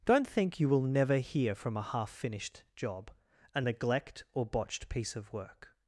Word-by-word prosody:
Don't 260 +3 +7
think 190 -8 +1
you 150 - +5
will 140 -1 +6
never 135 +1 +5
hear 130 -3 +1
from 110 +2 -4
a 105 - -2
half 110 0 -2
finished 105 -1 -6
job, 95 0 -6 0.4
a 140 - +2
neglect 125 +1 0
or 130 -3 0
botched 110 - -3
piece 115 -2 -3
of 105 -1 -10
work. 105 -4 -10
125 Hz, 185 wpm, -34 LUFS, 110-140 Hz, 0.4 s, Don't